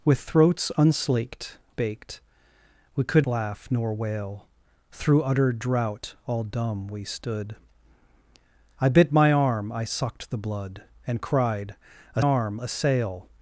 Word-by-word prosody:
With 145 -4 +4
throats 160 +2 +4
unslaked, 140 -6 +1
baked, 110 -3 -6 0.7
We 135 -2 0
could 155 +3 +4
laugh 110 -5 -4
nor 115 -3 0
wail; 105 -2 -6 0.5
Through 150 +1 +3
utter 135 -2 +2
drought 115 -2 -3
all 115 -2 -2
dumb 105 -2 -5
we 105 0 -9
stood! 110 0 -7 1.3
I 135 - +5
bit 155 +2 +6
my 150 -1 +7
arm, 125 -7 +2
I 115 -1 -4
sucked 115 +2 -5
the 125 - -3
blood, 100 -2 -7 0.3
And 120 -2 -3
cried, 110 -7 -1 0.4
A - - +1
arm! 120 -7 +1
a 125 - -7
sail! 115 - -1
115 Hz, 135 wpm, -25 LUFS, 105-135 Hz, 1.3 s, my